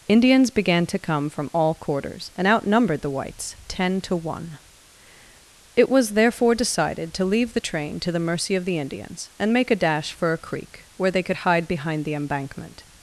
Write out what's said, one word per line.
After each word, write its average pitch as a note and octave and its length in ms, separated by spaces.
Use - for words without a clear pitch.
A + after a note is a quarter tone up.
Indians B3+ 420
began F3+ 380
to F#3+ 120
come D3+ 300
from D3 240
all D#3+ 200
quarters - 640
and F#3 120
outnumbered G#3 540
the D3 80
whites - 460
ten F#3 340
to - 140
one. E3 420
It B3 140
was B3 220
therefore A#3 420
decided E3 600
to F#3 120
leave A3+ 280
the A#3 80
train D#3 400
to F3 100
the E3+ 80
mercy E3+ 360
of F3+ 100
the F3+ 120
Indians C#3 520
and G#3+ 140
make B3 180
a A#3 40
dash D#3+ 360
for E3 220
a E3 40
creek - 480
where F#3+ 140
they F#3 120
could F#3 140
hide E3+ 320
behind D#3 380
the D3+ 100
embankment. D3 720